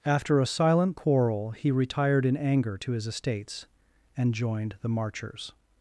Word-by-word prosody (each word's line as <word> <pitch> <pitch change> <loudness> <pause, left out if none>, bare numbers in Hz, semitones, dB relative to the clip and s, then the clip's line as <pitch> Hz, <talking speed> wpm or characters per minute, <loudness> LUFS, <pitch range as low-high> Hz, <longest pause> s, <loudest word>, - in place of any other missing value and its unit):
After 145 0 +3
a 130 - +2
silent 170 +6 +3
quarrel 115 -8 +1
he 140 +6 -1
retired 135 +1 +2
in 130 +1 +2
anger 135 -8 0
to 110 +5 -6
his 115 -2 -4
estates 110 -2 -6 0.5
and 125 -2 0
joined 110 -3 -3
the 115 - -5
Marchers. 110 -2 -6
125 Hz, 155 wpm, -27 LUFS, 110-140 Hz, 0.5 s, After